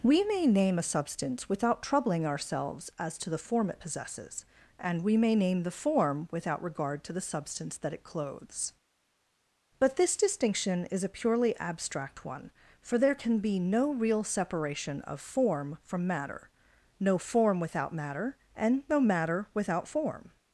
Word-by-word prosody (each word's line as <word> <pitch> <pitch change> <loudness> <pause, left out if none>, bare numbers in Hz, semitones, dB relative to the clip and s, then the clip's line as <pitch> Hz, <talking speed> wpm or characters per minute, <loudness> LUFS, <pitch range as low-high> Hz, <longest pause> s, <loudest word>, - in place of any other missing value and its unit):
We 295 +11 +7
may 400 -7 +2
name 195 -5 +5
a - - -1
substance 165 - -2
without 225 +4 +1
troubling 230 - +2
ourselves 145 +1 -3
as 165 -1 -5
to 190 - -5
the 160 - -1
form 225 +4 0
it - - -9
possesses, 165 -5 -8 0.3
and 175 -1 -2
we 215 +1 +4
may 225 -1 +5
name 185 -3 +3
the 180 - -3
form 170 - +1
without 165 -2 -3
regard 155 -4 -4
to - - -9
the 185 +2 -4
substance 155 -4 -5
that - - -5
it - - -11
clothes. - - -5 1.1
But 265 0 +4
this 365 +1 +5
distinction 215 - +2
is 190 +1 -3
a 195 - -1
purely 230 +2 +2
abstract 165 -5 -5
one, - - -10 0.3
for 240 - +1
there 275 +2 +5
can 230 -5 +1
be 205 -3 0
no 230 +11 +2
real 225 -4 +2
separation 155 -7 -2
of 140 - -9
form 160 - 0
from 180 -1 -3
matter, 140 -6 -4 0.5
no 195 -2 +3
form 210 -1 +3
without 165 +1 -3
matter, 165 - -5 0.2
and 250 +5 +2
no 295 -2 +4
matter 180 -2 +2
without 195 -5 -1
form. 305 -1 -4
195 Hz, 165 wpm, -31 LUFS, 165-235 Hz, 1.1 s, We